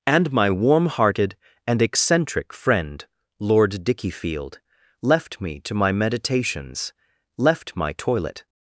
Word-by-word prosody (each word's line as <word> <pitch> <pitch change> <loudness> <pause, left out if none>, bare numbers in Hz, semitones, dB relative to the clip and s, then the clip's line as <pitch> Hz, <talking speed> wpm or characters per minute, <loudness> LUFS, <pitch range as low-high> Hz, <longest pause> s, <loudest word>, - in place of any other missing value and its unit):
And 160 +3 +4
my 105 -6 +3
warm 135 - +4
hearted 105 - +1 0.3
and 120 0 +1
eccentric 165 +7 +2
friend, 85 - -1 0.3
Lord 105 -2 +3
Dickiefield, 85 - -4 0.4
left 160 -6 +1
me 80 -6 -7
to - - -7
my 100 -2 +2
meditations 110 - -2 0.4
left - - +1
my - - -3
toilet. - - -4
110 Hz, 120 wpm, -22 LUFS, 95-130 Hz, 0.4 s, And